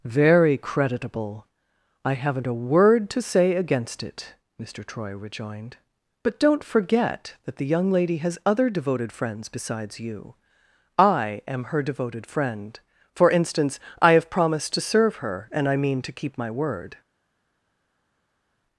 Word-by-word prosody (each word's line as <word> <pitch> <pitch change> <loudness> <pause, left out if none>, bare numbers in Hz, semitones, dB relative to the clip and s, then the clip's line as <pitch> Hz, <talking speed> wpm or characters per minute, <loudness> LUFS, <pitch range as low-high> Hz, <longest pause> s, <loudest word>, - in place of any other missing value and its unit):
"Very 150 +3 +5
creditable; 120 -7 -4 0.6
I 135 - 0
haven't 130 -1 -3
a 120 - -3
word 190 - +5
to 250 - -2
say 185 -6 +2
against 145 -10 -2
it," - - -12 0.2
Mister 110 -2 -13
Troy 105 -1 -10
rejoined. 105 +3 -12 0.5
"But 235 -1 -2
don't 295 0 +4
forget 225 +1 -1
that - - -11
the 140 - -5
young 170 +5 +1
lady 175 -2 +1
has 170 +2 -4
other 245 +6 +2
devoted 130 - -3
friends 110 -2 -7
besides 110 -3 -8
you. 115 -3 -11 0.6
I 105 -1 +4
am 130 -2 -6
her 150 -1 -2
devoted 125 -6 -6
friend, 115 -8 -5 0.3
for 175 -1 +6
instance 160 -5 0 0.2
I 170 -1 +9
have 165 0 +5
promised 160 -5 0
to 170 - -2
serve 220 -1 +3
her, 110 -3 -8
and 150 -2 -1
I 140 - +2
mean 140 -2 -1
to - - -10
keep 150 -3 -9
my 120 -2 -5
word. 115 - -6
140 Hz, 145 wpm, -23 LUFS, 115-170 Hz, 0.6 s, I